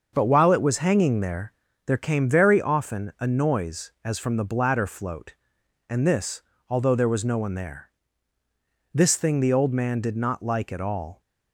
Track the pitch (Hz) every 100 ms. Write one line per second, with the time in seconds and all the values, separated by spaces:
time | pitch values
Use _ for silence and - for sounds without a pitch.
0 | _ - 113 143 170 165 143 123 170 202
1 | 165 113 92 87 107 _ _ _ - 131
2 | - 147 131 156 202 208 - 151 - 104
3 | 101 - 127 127 151 123 85 82 - _
4 | 113 107 123 113 101 113 127 123 98 -
5 | 95 80 - _ _ _ _ _ _ 120
6 | 151 131 - - _ _ _ 123 131 123
7 | 120 113 120 117 107 92 87 71 - _
8 | _ _ _ _ _ _ _ _ _ 135
9 | 175 - 160 147 131 127 139 127 123 120
10 | 113 110 120 123 113 113 104 90 95 101
11 | 80 - _ _ _